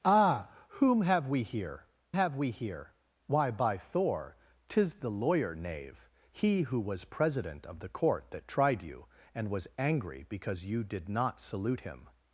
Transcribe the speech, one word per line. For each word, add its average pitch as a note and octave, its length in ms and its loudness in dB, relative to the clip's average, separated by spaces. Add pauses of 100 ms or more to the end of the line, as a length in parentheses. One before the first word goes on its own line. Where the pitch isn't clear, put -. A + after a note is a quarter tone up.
Ah! F#3 460 6 (200)
whom B3+ 320 4
have E3+ 260 4
we C3 160 2
here F2+ 420 -6 (240)
have F3 260 0
we C3 160 0
here? F2+ 400 -8 (340)
Why, C#3+ 240 2
by G#2+ 260 0
Thor! F#2+ 600 -2 (320)
'tis G3+ 280 2
the A#2 140 -4
lawyer G#2+ 440 0
knave, D#2 540 -10 (220)
he G3+ 320 2
who A#2+ 180 -2
was G2 240 -6
president A2+ 640 -2
of F2 140 -12
the F#2+ 80 -10
court A#2+ 420 0
that E2 160 -10
tried C#3 360 2
you, C2 220 -14 (300)
and G#2+ 160 -4
was G2 160 -4 (100)
angry A2+ 460 -2
because F#2 420 -6
you A2+ 180 -2
did G2 240 -8
not A#2 320 -4
salute A2 420 -4
him. C2 280 -14 (240)